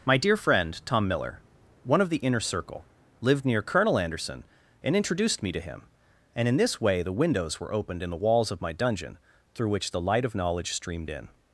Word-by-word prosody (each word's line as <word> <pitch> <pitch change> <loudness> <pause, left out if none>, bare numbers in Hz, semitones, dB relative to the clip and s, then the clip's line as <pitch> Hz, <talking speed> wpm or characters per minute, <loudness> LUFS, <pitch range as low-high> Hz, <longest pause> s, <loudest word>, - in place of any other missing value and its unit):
My 130 0 +6
dear 205 +10 +4
friend, 90 - +2
Tom 110 -3 +1
Miller, 95 - -4 0.4
one - - +4
of 200 - +2
the 160 - +1
inner 125 -3 +1
circle, - - -4 0.4
lived 140 +3 +3
near 115 -5 +2
Colonel - - +3
Anderson 80 -7 -5 0.4
and - - +1
introduced 205 - +1
me 95 - -1
to 90 - -5
him, - - -13 0.5
and 120 0 +1
in 120 - +3
this 235 +1 +2
way 90 -2 +2
the 95 - -5
windows 95 - 0
were - - -9
opened 100 -5 -4
in 90 - -5
the 85 - -6
walls 110 +2 +3
of 100 - -7
my 85 -3 -4
dungeon 110 +5 -3 0.3
through 110 -3 -2
which 100 -2 -1
the 90 - -3
light 100 +8 +2
of 125 - -4
knowledge 85 -3 -2
streamed 85 -2 -6
in. 75 - -10
105 Hz, 215 wpm, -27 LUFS, 90-130 Hz, 0.5 s, My